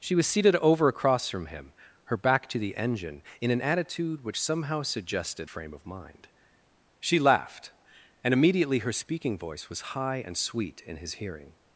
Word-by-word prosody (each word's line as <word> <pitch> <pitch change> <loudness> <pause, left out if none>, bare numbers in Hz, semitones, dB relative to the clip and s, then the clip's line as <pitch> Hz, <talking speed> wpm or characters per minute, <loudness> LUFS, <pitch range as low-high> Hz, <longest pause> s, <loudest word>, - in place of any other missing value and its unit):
She 180 - -1
was 170 -2 +4
seated 210 -3 +5
over 160 -2 +5
across 130 -2 +2
from 90 -4 -6
him, 75 -4 -15 0.3
her - - -2
back 130 0 +2
to 125 -2 -3
the 100 -3 -5
engine, 95 -11 -4 0.2
in 120 +1 0
an 120 0 +1
attitude 165 +1 -2
which 105 -2 -4
somehow 155 -1 -1
suggested 120 - -4
frame 80 -2 -12
of 70 - -21
mind. 95 0 -16 0.7
She - - +3
laughed, - - +2 0.5
and 125 - +3
immediately 150 -1 +4
her 115 +1 -3
speaking 145 -3 -3
voice 80 -3 -11
was - - -8
high 130 -1 -3
and 90 -3 -8
sweet 110 -6 -3
in 80 - -13
his 85 0 -8
hearing. 80 -9 -12
125 Hz, 180 wpm, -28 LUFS, -, 0.7 s, seated